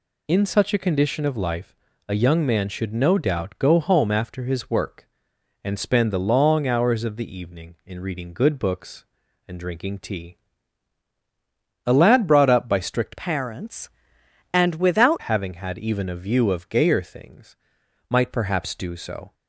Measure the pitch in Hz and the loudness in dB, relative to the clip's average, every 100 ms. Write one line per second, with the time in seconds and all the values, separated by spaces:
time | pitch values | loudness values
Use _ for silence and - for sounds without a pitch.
0 | _ _ - 185 202 - 196 196 180 143 | _ _ 0 2 4 2 2 0 0 2
1 | 147 - 147 123 90 85 - _ _ _ | 0 0 -2 -2 -2 -4 -8 _ _ _
2 | - 104 120 165 143 110 101 - 110 110 | -4 2 2 2 2 0 -2 -4 -4 0
3 | 143 190 110 85 82 - 135 170 147 175 | 2 2 0 -2 -6 0 2 4 4 2
4 | 107 107 117 - 127 131 - 110 80 - | 2 0 -2 -6 -4 -4 0 -2 -2 -8
5 | _ _ _ _ _ _ 101 101 - 123 | _ _ _ _ _ _ -6 -6 0 0
6 | 113 95 95 123 151 156 139 120 123 113 | 2 0 0 2 2 2 0 0 0 0
7 | 113 107 - 92 85 85 82 85 - 90 | -4 -6 -10 -10 -12 -12 -16 -20 -14 -8
8 | 95 90 87 87 139 143 98 90 - - | -6 -6 -10 0 0 2 -2 -2 -8 -20
9 | _ _ _ _ - 90 90 85 98 98 | _ _ _ _ -14 -10 -8 -6 -8 -8
10 | - 92 85 - _ _ _ _ _ _ | -8 -10 -10 -20 _ _ _ _ _ _
11 | _ _ _ _ _ _ _ _ - 131 | _ _ _ _ _ _ _ _ 0 4
12 | 180 254 175 147 135 123 117 98 - - | 6 4 4 4 6 4 2 -2 -2 -4
13 | 113 - 185 151 123 110 220 - - _ | -6 -6 -6 -4 -6 -10 -12 -14 -18 _
14 | _ _ _ _ _ 180 180 160 180 170 | _ _ _ _ _ 2 2 2 0 4
15 | 254 330 - 110 95 90 92 92 110 101 | 4 2 0 -2 -2 -6 -8 -6 -4 -2
16 | 92 87 95 127 110 90 - 113 170 117 | -2 -6 0 2 2 0 0 0 2 0
17 | - - - - 113 _ _ _ _ _ | -2 -18 -20 -20 -20 _ _ _ _ _
18 | _ 123 127 - 98 95 - - 90 87 | _ 0 0 -2 -2 -2 -4 -8 -8 -8
19 | - 87 95 _ | -10 -12 -14 _